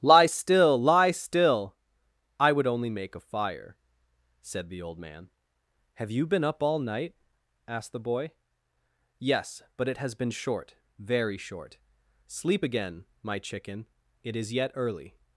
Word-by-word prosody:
"Lie 165 +1 +11
still, 165 -3 +5
lie 175 +8 +6
still! 170 - +2 0.6
I 150 - +6
would 140 -2 +1
only 120 -1 0
make 100 -4 -8
a - - -11
fire," 105 -4 -6 0.6
said 85 +8 -9
the 90 -1 -11
old 85 -1 -11
man. 80 +1 -16 0.7
"Have 110 - -8
you 135 +8 0
been 180 -2 +1
up 155 0 -2
all 150 +1 +2
night?" 110 -5 -5 0.5
asked 115 -2 -8
the 120 -1 -9
boy. 130 +7 -3 0.9
"Yes; - - -1
but 125 +1 -2
it 130 - -5
has 135 -4 -5
been 120 +2 -3
short, 115 - -6 0.2
very 110 -1 -1
short. 95 - -13 0.5
Sleep 170 - -1
again, 100 - -4 0.2
my 105 -2 -5
chicken; 100 +2 -11 0.3
it 115 -2 -8
is 115 0 -5
yet 130 +1 0
early." 120 -4 -5
120 Hz, 150 wpm, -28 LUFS, 100-145 Hz, 0.9 s, Lie